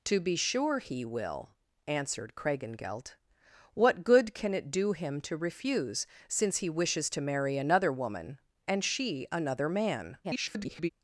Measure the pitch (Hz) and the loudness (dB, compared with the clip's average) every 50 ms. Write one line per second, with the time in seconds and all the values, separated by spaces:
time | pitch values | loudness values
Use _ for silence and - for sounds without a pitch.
0 | _ - 202 196 170 185 175 156 - - - 247 285 311 285 254 - - 135 123 | _ 2 0 2 2 2 0 0 0 0 0 2 2 2 0 -2 -2 -4 -6 -4
1 | 123 113 117 117 104 85 76 67 - - _ _ _ _ _ _ _ - 147 147 | -4 -4 -4 -4 -2 -2 -4 -6 -8 -12 _ _ _ _ _ _ _ -2 -2 -2
2 | 143 - - - 110 110 _ - - 151 143 131 - 110 117 - - 95 101 117 | -2 -2 -4 -6 -6 -10 _ -4 -2 -2 -2 -2 -4 -10 -10 -8 -8 -8 -8 -8
3 | - - - _ _ _ _ _ _ - - - - - _ - 220 254 - 185 | -10 -14 -20 _ _ _ _ _ _ -20 -20 -20 -20 -12 _ 6 6 6 6 4
4 | 165 226 240 254 240 220 - - - 208 190 190 - 143 143 185 196 208 190 151 | 6 8 8 8 8 4 -4 -4 -2 -2 -2 -2 -4 -2 0 0 2 2 0 -2
5 | 175 143 143 147 - - 170 156 170 170 - - - 269 277 220 139 107 104 - | -2 -4 -4 -4 -4 -6 -4 -2 -2 -4 -4 -4 -2 0 0 0 0 -2 -4 -4
6 | - - - - - - - - 220 202 - - 202 170 156 165 175 160 - 170 | -6 -6 -10 -20 -10 -4 -2 0 0 0 0 -2 -2 -2 0 0 0 2 2 0
7 | 147 - - 156 143 143 139 139 139 139 139 139 135 147 170 190 190 160 131 127 | -2 -2 -2 -2 -2 0 0 2 2 2 0 0 4 4 4 6 6 2 2 0
8 | 127 110 104 90 80 - 139 - _ _ _ _ _ - 196 202 190 - - - | -4 -4 -4 -6 -8 -10 -12 -14 _ _ _ _ _ -2 0 0 0 -2 -2 -2
9 | 269 233 156 131 - - - 170 160 139 131 117 143 156 180 202 220 208 147 110 | -2 -2 -2 -4 -6 -4 -2 -2 0 -2 0 0 0 0 0 0 0 0 -2 -2
10 | 85 85 - - _ 190 196 - - - - 214 202 - - - 165 165 _ _ | -6 -10 -14 -10 _ -6 -4 -4 -4 -6 -6 -8 -8 -8 -6 -4 -4 -4 _ _